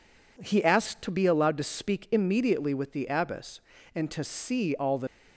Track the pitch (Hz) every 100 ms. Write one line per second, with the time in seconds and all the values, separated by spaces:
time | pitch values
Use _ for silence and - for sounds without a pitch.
0 | _ - _ - 196 208 165 196 - -
1 | - 180 185 156 151 151 147 - - 196
2 | - 226 185 214 247 156 147 135 135 147
3 | 131 147 165 104 - - _ - - 170
4 | 156 - 139 - - 254 185 135 139 135
5 | 127 _ -